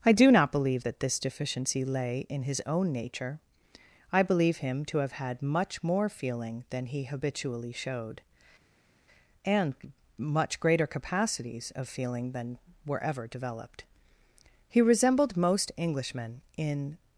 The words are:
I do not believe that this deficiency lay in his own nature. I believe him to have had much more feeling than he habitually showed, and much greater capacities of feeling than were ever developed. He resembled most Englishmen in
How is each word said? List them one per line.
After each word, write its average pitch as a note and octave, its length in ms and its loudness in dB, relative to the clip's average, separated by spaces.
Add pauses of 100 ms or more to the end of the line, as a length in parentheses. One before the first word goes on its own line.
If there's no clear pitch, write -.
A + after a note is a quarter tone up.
I A#3 100 8
do B3+ 180 10
not E3+ 200 8
believe C3 340 0
that - 180 -4
this C3 180 -2
deficiency C3+ 640 -4
lay C3 460 -4
in C#3 140 -4
his C3+ 220 -4
own E3+ 280 0
nature. B2+ 480 -8 (720)
I F#3+ 100 6
believe E3+ 340 4
him C3+ 280 -4
to D#3 140 -2
have C#3 140 -2
had B2+ 300 -6
much D#3 400 -2
more G3 260 0
feeling A#2+ 600 -6
than B2+ 180 -4
he C#3 160 -6
habitually B2+ 720 -6
showed, A#2 480 -8 (1200)
and F#3+ 300 2 (420)
much D3+ 420 -2
greater E3 280 2
capacities B2+ 880 -4
of C3 120 -8
feeling B2 440 -6
than B2 260 -8 (280)
were C#3+ 180 -4
ever C3+ 240 -4
developed. A#2+ 580 -10 (800)
He A#3+ 140 6
resembled A#3+ 560 4
most F3 400 2
Englishmen C3 640 -4 (160)
in D3 420 -4 (180)